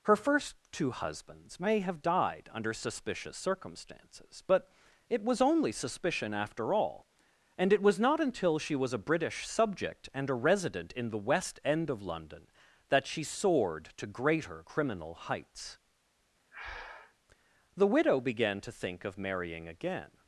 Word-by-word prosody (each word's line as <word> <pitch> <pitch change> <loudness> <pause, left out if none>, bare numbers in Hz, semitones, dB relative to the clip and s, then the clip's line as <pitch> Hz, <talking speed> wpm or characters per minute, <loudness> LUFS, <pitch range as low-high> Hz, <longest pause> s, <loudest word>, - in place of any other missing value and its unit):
Her 210 - +9
first 285 +7 +1 0.2
two 155 -8 -1
husbands 80 - -9
may 215 +4 +3
have 185 -4 -5
died 170 +3 +1
under 110 0 -3
suspicious - - -6
circumstances, 190 0 -7
but 190 0 +3 0.4
it 240 -2 +1
was 250 +1 +1
only 300 +4 +5
suspicion 155 - -2
after 105 0 -2
all, - - 0 0.5
and 185 +3 +2
it 210 -1 +6
was 205 -1 +6
not 275 +7 +5
until 205 - +2
she 155 0 -2
was 130 -2 -1
a 125 - -4
British 160 +2 0
subject 215 -5 -1
and 135 +1 -4
a 135 - +1
resident 125 - +2
in 120 -2 -4
the 110 0 -4
West 165 - 0
End 155 +1 +1
of 120 -7 -6
London 80 -4 -10 0.4
that 135 0 +5
she 160 - -4
soared 145 - +1
to 125 - -7
greater 120 - 0
criminal 90 - -4
heights. - - -8 2.0
The 200 +2 +6
widow 285 - +5
began 110 -6 0
to 120 - -11
think 90 -4 -7
of 100 -2 -7
marrying 90 -4 -5
again. 85 0 -6
145 Hz, 150 wpm, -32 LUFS, -, 2.0 s, Her